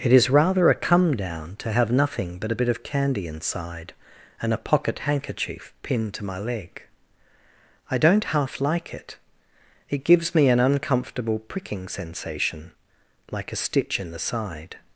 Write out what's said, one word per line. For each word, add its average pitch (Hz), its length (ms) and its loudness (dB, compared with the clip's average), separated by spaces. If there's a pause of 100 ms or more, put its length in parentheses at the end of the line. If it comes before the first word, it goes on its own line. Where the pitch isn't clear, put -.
It 120 80 4
is 123 200 6
rather 170 400 4
a 127 40 4
come 175 400 4
down 87 440 -6
to 113 120 -4
have 113 200 2
nothing 113 480 0
but 110 120 -4
a 113 40 0
bit 123 140 0
of 120 120 -2
candy 139 460 -2
inside, 82 680 -6 (480)
and 113 100 0
a 110 60 0
pocket - 420 0
handkerchief - 720 -6 (120)
pinned 113 320 -2
to 104 100 -8
my 95 140 -4
leg. 107 420 -8 (1080)
I 131 80 0
don't 180 340 2
half 143 260 -2
like 151 360 -2
it. - 220 -16 (760)
It 139 120 -4
gives 165 300 4
me 143 160 6
an 123 100 4
uncomfortable 123 760 0
pricking - 500 -8
sensation, 82 840 -6 (580)
like 101 220 -6
a - 100 -4
stitch - 380 0
in 92 100 -6
the 82 100 -10
side." 87 580 -6 (180)